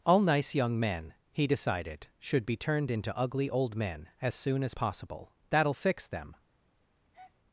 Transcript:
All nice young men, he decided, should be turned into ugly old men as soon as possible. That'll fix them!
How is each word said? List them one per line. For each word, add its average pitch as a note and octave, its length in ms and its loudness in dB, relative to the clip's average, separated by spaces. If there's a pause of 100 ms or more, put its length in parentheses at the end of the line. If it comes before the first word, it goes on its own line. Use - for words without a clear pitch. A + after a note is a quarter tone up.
All F3+ 160 8
nice D3+ 360 2
young A#2+ 240 2
men, F#2+ 340 -2 (180)
he D3+ 140 0
decided, F2+ 600 -2 (100)
should - 260 0
be A#2 140 -2
turned D3+ 320 -2
into A2 260 -2
ugly C3 360 -2
old B2 240 0
men F2 340 -4 (100)
as B2+ 140 -2
soon C3+ 320 -2
as C3 100 -4
possible. - 640 -6 (160)
That'll D3 240 4
fix - 340 -2
them! D2+ 300 -10 (1160)